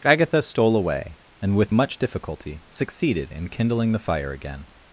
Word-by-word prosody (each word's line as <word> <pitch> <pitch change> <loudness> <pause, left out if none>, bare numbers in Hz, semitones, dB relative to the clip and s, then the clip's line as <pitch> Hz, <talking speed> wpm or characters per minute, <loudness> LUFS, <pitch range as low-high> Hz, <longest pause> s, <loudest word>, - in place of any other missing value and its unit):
Agatha 155 +2 +5
stole 115 -5 +3
away, 95 -6 -2 0.2
and 100 0 0
with 105 +1 +2
much 110 - +2
difficulty 75 +2 -7
succeeded - - 0
in 80 +4 -9
kindling 115 0 0
the 110 - 0
fire 80 -9 -3
again. 70 +1 -12
105 Hz, 160 wpm, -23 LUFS, 80-115 Hz, 0.2 s, Agatha